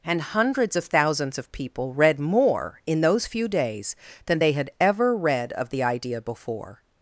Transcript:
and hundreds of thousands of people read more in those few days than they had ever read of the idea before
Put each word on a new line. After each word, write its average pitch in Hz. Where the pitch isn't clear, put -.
and 165
hundreds 233
of 175
thousands 147
of -
people 131
read 147
more 165
in 160
those 180
few 226
days 120
than 165
they 156
had 139
ever 220
read 139
of 120
the 131
idea 123
before 107